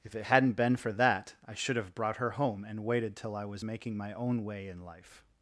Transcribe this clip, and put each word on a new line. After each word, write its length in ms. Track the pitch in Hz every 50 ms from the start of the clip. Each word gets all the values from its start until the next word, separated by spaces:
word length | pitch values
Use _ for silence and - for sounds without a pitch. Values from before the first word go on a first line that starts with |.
| _
If 120 | 107 -
it 100 | 110 104
hadn't 280 | 101 123 135 131 131 104
been 220 | 110 120 120 127
for 160 | 123 - 117 101
that 420 | 104 123 127 101 95 - - - _ -
I 80 | - 107
should 220 | - - - 131
have 180 | 117 104 92 -
brought 240 | - 110 110 110
her 140 | - 123 117
home 340 | 101 123 143 127 104 98 104
and 200 | 110 107 107 104
waited 320 | 113 120 120 113 107 104
till 200 | - - 110 104
I 80 | 104 104
was 200 | 101 101 98
making 340 | 110 107 113 110 - 117 107
my 180 | 104 101 104 104
own 300 | 113 123 123 123 117 107
way 240 | 104 104 101 98
in 160 | 98 90 87 90
life." 400 | 87 82 85 - - - - _ _ _ _